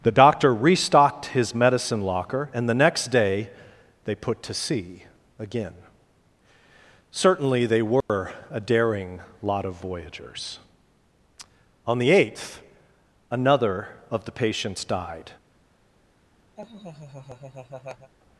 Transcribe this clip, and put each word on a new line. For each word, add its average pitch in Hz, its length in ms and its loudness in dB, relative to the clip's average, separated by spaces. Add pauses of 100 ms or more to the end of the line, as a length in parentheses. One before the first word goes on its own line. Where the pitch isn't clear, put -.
The 117 80 4
doctor 135 420 6
restocked 143 720 4
his 123 260 -2
medicine 120 480 2
locker, 98 520 -4
and 120 140 -4
the 117 60 0
next 135 380 2
day 107 400 0 (540)
they 107 100 -6
put - 280 -8
to 110 100 -12
sea 90 520 -6 (320)
again. 104 360 -8 (1400)
Certainly 135 560 2
they 113 160 2
were 107 480 -2 (180)
a - 100 -8
daring 104 640 -2 (220)
lot 101 200 -2
of 95 120 -8
voyagers. 87 840 -14 (1300)
On 117 120 0
the 123 140 4
eighth - 500 0 (680)
another 123 580 2 (200)
of 117 160 -4
the - 60 -12
patients 110 540 -4
died. 85 460 -8 (3000)